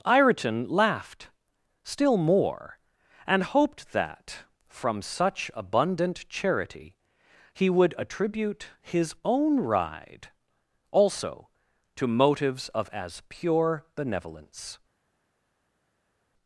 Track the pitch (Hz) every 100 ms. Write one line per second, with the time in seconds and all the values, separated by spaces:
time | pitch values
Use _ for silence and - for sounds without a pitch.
0 | 190 254 262 202 123 110 113 170 214 123
1 | - - - _ _ _ _ _ - -
2 | 285 214 156 190 101 - - - _ _
3 | _ _ - 190 180 285 294 - - 107
4 | 80 76 - - - _ _ - 127 104
5 | - - 185 - - 113 92 113 160 175
6 | 180 165 - - 196 127 85 - 76 _
7 | _ _ _ - - - 190 180 175 -
8 | - - 208 214 214 202 - _ - 175
9 | 160 - 185 254 302 285 135 101 82 80
10 | - - - _ _ _ _ _ _ 190
11 | 202 - 87 67 - _ _ _ _ -
12 | 127 117 139 139 143 131 - 113 104 107
13 | 90 - _ - 170 160 165 156 _ -
14 | 135 92 82 78 76 - - - _ _
15 | _ _ _ _ _ _ _ _ _ _
16 | _ _ _ _